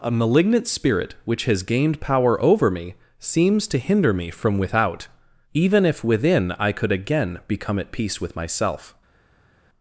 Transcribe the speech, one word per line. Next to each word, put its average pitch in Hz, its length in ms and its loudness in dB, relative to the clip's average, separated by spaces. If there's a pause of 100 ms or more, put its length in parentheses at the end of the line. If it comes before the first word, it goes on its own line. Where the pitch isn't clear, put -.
A 131 60 -4
malignant 143 580 2
spirit - 460 -2 (120)
which 113 200 -4
has 101 160 0
gained 139 400 -2
power 127 420 2
over 147 300 4
me 90 220 -8 (260)
seems 202 480 0
to 135 100 -2
hinder 165 360 2
me 87 160 -4
from 101 280 0
without, 98 500 -2 (460)
even 190 300 4
if 151 220 0
within 113 480 2
I 104 180 -2
could 101 220 -2
again 95 540 -4
become 101 300 -4
at 90 140 -8
peace 107 300 -6
with 87 120 -8
myself. 85 600 -6 (840)